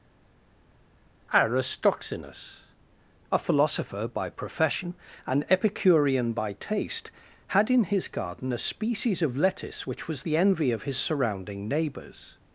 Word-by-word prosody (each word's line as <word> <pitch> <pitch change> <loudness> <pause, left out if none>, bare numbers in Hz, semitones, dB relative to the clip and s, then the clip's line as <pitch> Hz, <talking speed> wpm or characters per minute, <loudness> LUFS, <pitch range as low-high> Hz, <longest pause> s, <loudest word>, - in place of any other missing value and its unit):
Aristoxenus, 130 +2 0 0.6
a - - +5
philosopher 140 -7 0
by 110 -7 -4
profession, 175 +3 -2 0.3
an 140 +3 +1
epicurean 160 - +4
by 110 -2 -2
taste, 210 - -3 0.4
had 205 +4 +4
in 255 -2 +5
his 200 -1 -1
garden 110 +6 -5
a 120 - -1
species 215 - -1
of 135 -6 0
lettuce 190 +6 -1
which - - -6
was 150 -4 -5
the 155 +1 -1
envy 170 -6 +3
of 115 - -3
his 135 -2 -2
surrounding 105 - -1
neighbours. 150 +4 -4
145 Hz, 120 wpm, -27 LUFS, 120-185 Hz, 0.6 s, a